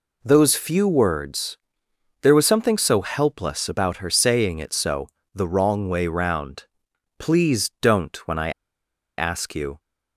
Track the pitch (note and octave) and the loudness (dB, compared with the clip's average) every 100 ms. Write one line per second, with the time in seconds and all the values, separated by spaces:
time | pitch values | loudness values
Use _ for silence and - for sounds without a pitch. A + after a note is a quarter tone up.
0 | _ _ A#2 D3+ D3 - - E3+ G3+ D3+ | _ _ 4 6 6 2 -2 0 2 4
1 | G2+ D#2 C#2+ - - - _ _ _ _ | 2 0 -6 -8 -10 -12 _ _ _ _
2 | _ _ C#3 D3 - A3 A3+ G#3+ - G#2+ | _ _ 4 6 4 2 0 0 2 0
3 | - - D3 - E2+ - - E2 F#2+ F2 | 0 -2 -2 -2 -6 -6 -6 -2 -2 -4
4 | F2 - B2 A#2+ G2+ D#2+ D2 - - C#2+ | -4 0 2 2 0 -4 -8 -4 -2 -4
5 | C#2 _ _ G2 F2+ F#2+ G2 G#2 G2 F2 | -6 _ _ -6 -2 2 2 0 -2 -2
6 | F2 E2+ F2 D#2+ C#2 C2+ _ _ _ _ | -2 -2 -2 -2 -6 -16 _ _ _ _
7 | _ _ - E3+ E3 A2+ - _ A#2+ G#2 | _ _ 0 2 2 0 -2 _ 2 2
8 | D2+ - - D#2+ D#2+ - _ _ _ _ | -2 -12 -8 -4 -4 -8 _ _ _ _
9 | _ - E2 E2+ - D#2 C#2+ C#2+ _ _ | _ -6 -4 -4 -8 -6 -8 -10 _ _
10 | _ | _